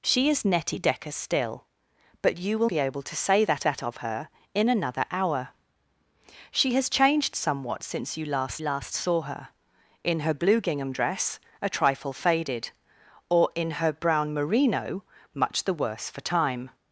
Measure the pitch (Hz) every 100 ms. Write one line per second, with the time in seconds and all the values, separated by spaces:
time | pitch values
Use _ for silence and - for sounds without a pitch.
0 | - 247 277 294 202 175 - 202 170 127
1 | 151 - - 160 117 110 _ _ _ _
2 | _ _ - 170 185 220 226 165 135 139
3 | - 170 - 202 202 147 156 127 120 -
4 | 117 113 160 _ _ 202 220 233 143 127
5 | - 180 190 143 127 _ _ _ _ _
6 | _ _ - - - - 269 247 262 -
7 | 269 302 - - - 139 127 101 - 160
8 | 135 - 151 139 131 - 151 139 - -
9 | - 170 139 - 123 _ _ _ _ _
10 | - 165 151 143 180 226 180 143 135 127
11 | 127 196 - - _ _ 196 - 147 135
12 | 135 - 180 165 160 120 - _ _ _
13 | - - _ 175 170 - 165 156 160 151
14 | 170 156 151 147 147 226 285 139 107 190
15 | _ - - 139 131 - - 160 123 110
16 | - - - 175 147 123 131 _ _